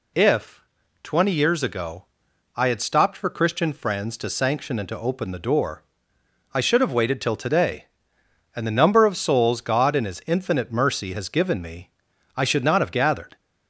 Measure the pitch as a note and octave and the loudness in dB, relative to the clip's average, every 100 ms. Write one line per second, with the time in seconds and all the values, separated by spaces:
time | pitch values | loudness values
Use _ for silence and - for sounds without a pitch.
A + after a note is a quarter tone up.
0 | _ D#3+ G3+ A#2 - - _ _ _ _ | _ 2 4 4 -2 -20 _ _ _ _
1 | - D#3+ G3 D#3+ D3+ E3+ B2+ F#2 E2+ E2+ | -2 0 2 2 0 0 -4 -4 -8 -10
2 | _ _ _ _ _ - B2+ A2+ - D3+ | _ _ _ _ _ -2 0 0 0 2
3 | F#3+ - F#3+ - E3 - D#3+ C#3+ A2+ G2+ | 2 0 -8 0 -2 0 -4 -2 -4 -2
4 | G#2+ - G2+ - C3 D3 - A#2 G2 F#2+ | -4 -6 -8 -2 -2 -2 -4 -4 -4 -4
5 | A#2 C3 F#2+ F2+ A2 D3 F2+ D2+ _ _ | -4 -4 -6 -4 0 0 0 -8 _ _
6 | _ _ _ _ _ C3 - A#3+ B3 A#2+ | _ _ _ _ _ -4 2 2 2 2
7 | A#2 B2+ B2 G#2+ B2 D#3+ C#3+ D2+ _ _ | 0 0 -2 -4 0 0 0 -4 _ _
8 | _ _ _ _ _ - A2+ G#2+ E3 A3 | _ _ _ _ _ -6 -2 4 6 6
9 | G#3+ F3+ - C3 A#2 A#2 - A2+ C3+ C#3+ | 4 2 0 4 4 0 -2 0 2 0
10 | G#2+ F2 - F3 F#3 D3+ A2+ A#2 C3+ - | -4 -6 -2 -2 0 -2 0 0 0 0
11 | F#2+ F2+ - D3 F#3 A2+ E2+ E2+ - _ | -6 -6 -4 -2 0 -2 -4 -12 -18 _
12 | _ _ _ - C3 C#3+ C3 F#3 A#2 A#2+ | _ _ _ -4 -2 0 2 2 0 2
13 | C#3+ A2+ - - _ _ | 0 0 -8 -20 _ _